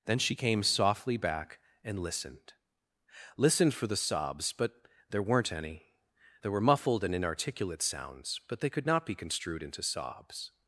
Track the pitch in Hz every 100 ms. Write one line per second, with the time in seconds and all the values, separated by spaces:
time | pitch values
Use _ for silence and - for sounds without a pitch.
0 | - 120 - - 120 107 101 - 101 104
1 | - 117 87 80 78 - _ _ 113 98
2 | 85 - 71 - - - _ _ _ _
3 | _ - - - 143 - 165 - 110 101
4 | - 82 73 73 - - 120 - _ _
5 | _ 104 101 123 110 82 78 82 _ _
6 | _ _ - _ 107 101 120 143 139 113
7 | 92 90 90 80 - - 95 80 - 73
8 | 67 67 - - - 117 143 147 139 165
9 | 160 98 82 - 87 80 73 - - -
10 | 64 - - - - _